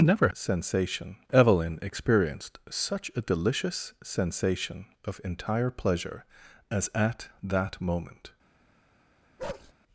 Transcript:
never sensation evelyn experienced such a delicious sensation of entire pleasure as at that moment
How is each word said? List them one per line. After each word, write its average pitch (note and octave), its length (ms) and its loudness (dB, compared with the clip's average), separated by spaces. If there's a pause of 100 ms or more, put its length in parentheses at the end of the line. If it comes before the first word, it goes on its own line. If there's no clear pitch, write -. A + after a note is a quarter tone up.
never D#3+ 320 6
sensation - 800 -2 (180)
evelyn F2+ 480 6
experienced G2 800 0 (100)
such - 460 -6
a A#2 80 -4
delicious G2+ 800 -2
sensation F#2 840 -2 (200)
of G2+ 200 -8
entire A2 460 -2
pleasure - 520 -2 (460)
as G2 240 -2
at A2+ 360 -2 (120)
that F#2+ 400 -2
moment F2 520 -4 (1600)